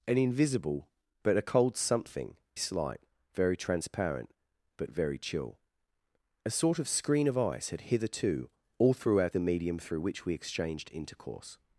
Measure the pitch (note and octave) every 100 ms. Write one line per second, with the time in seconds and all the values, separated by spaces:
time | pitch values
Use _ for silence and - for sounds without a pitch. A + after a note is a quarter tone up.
0 | - B2+ B2+ B2 D3+ B2+ D2+ C#2+ - _
1 | _ _ G#2+ G2+ - B2+ B2 - - A#2
2 | - - A#1+ - _ - - F#2 D2 -
3 | _ _ _ - F2+ F2+ - F2 - -
4 | F2+ C2 A1 _ _ _ _ - D#2+ D2+
5 | D#2 C2+ - D#2+ B1 - _ _ _ _
6 | _ _ _ _ A2 - E3 E3+ C#3+ -
7 | - D3 C#3+ B2+ G#2+ C2+ - D#2+ - A#2+
8 | A2 - A2 C#2+ B1 _ _ _ B2+ B2+
9 | A#2 G2+ F2+ F#2 F2+ F2 E2+ E2+ - D#2+
10 | F#2 - - D#2+ - - E2 D#2 - E2
11 | D2+ - - - - - _